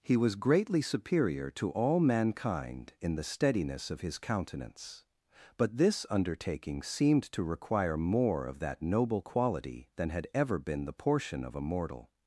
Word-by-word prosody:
He 125 - +4
was 115 -3 +3
greatly 160 - +4
superior 75 - 0
to - - -3
all 135 +10 +3
mankind 105 - 0
in 85 -2 -1
the 80 - -5
steadiness 80 - 0
of - - -7
his - - -5
countenance, - - -6 0.5
but 115 -1 +1
this 195 - +4
undertaking 80 -6 -2
seemed 145 - +4
to 95 - -4
require 85 0 -1
more 95 - +2
of 70 +1 -10
that - - -5
noble 110 +5 +2
quality 95 - -2
than 80 - -2
had 85 -1 -5
ever 130 - +1
been 75 -2 -4
the 75 - -7
portion 145 - -1
of 65 +2 -10
a - - -5
mortal. 80 -3 -5
95 Hz, 160 wpm, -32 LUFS, -, 0.5 s, He